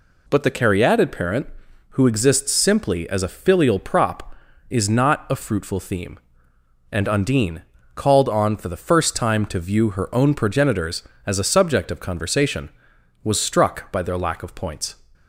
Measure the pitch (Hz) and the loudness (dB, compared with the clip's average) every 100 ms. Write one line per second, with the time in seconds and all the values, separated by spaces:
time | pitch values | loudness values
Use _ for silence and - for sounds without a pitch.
0 | _ _ _ 143 135 - 117 98 131 226 | _ _ _ 0 0 2 2 4 4 4
1 | 185 - 87 113 - - - - _ - | 0 -2 -2 -2 -4 -14 -20 -20 _ 2
2 | 127 107 127 131 - - - 208 - 87 | 2 4 2 2 0 0 2 0 0 -4
3 | 82 98 90 - - 185 139 95 - 180 | -2 -4 -4 -2 2 4 4 2 0 0
4 | 107 87 - - _ - - 127 101 113 | 0 -2 -14 -18 _ -20 -4 -2 2 2
5 | 135 156 - 131 - 104 - 95 - 90 | 2 0 -2 -6 -2 -4 -2 -8 -6 -8
6 | 85 - _ _ _ _ _ _ _ 104 | -8 -16 _ _ _ _ _ _ _ -4
7 | 101 104 98 135 92 80 _ _ _ - | 0 0 2 0 0 -6 _ _ _ -4
8 | 139 139 135 107 107 107 - 85 - 170 | 4 4 4 2 0 -2 -6 -10 0 2
9 | - - 117 110 104 95 85 107 110 95 | 2 -2 0 0 0 -4 -2 0 0 -2
10 | 90 123 143 143 107 131 143 92 80 - | -2 2 2 2 0 2 0 0 -4 -8
11 | - - - 98 95 190 180 120 85 85 | -14 -12 -6 -2 2 2 4 0 -2 -8
12 | - 87 85 139 143 - 71 _ _ _ | -6 -6 -2 0 0 -2 -10 _ _ _
13 | _ _ 107 104 - 175 117 - - 98 | _ _ -4 -2 0 0 0 -2 -8 -6
14 | 90 90 87 80 87 - 85 78 - - | -4 -4 -4 -6 -10 -10 -10 -8 -12 -14
15 | _ _ | _ _